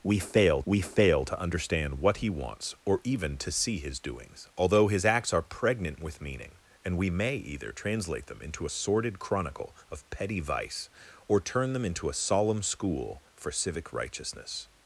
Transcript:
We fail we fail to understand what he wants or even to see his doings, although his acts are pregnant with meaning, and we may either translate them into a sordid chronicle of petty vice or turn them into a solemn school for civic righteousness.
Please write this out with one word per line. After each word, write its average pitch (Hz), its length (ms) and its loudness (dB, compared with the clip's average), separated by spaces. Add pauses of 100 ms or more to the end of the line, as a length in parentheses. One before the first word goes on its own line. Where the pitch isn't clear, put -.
We 104 140 4
fail 90 480 4
we 101 140 4
fail 85 460 4
to - 120 -6
understand 82 600 -2
what 98 200 4
he 110 120 -2
wants 65 440 -8 (120)
or 98 180 2
even 90 320 -2
to - 160 -6
see 107 280 -2
his 71 200 -8
doings, - 560 -12
although 101 320 6
his 98 160 2
acts 113 300 2
are 85 80 4
pregnant 90 600 -2
with 78 200 -8
meaning, 67 320 -10 (320)
and 90 100 0
we 92 140 2
may 110 260 0
either 69 380 -8
translate 95 540 -4
them 50 120 -12
into 78 260 -8
a 76 40 -2
sordid 107 500 0
chronicle - 580 -4 (140)
of - 220 -12
petty 98 280 -4
vice 71 480 -4 (380)
or 101 140 6
turn 131 320 0
them 127 120 0
into 90 260 -2
a 85 40 -6
solemn 107 480 2
school 65 600 -2 (100)
for - 160 -6
civic 82 420 -4
righteousness. - 760 -8 (180)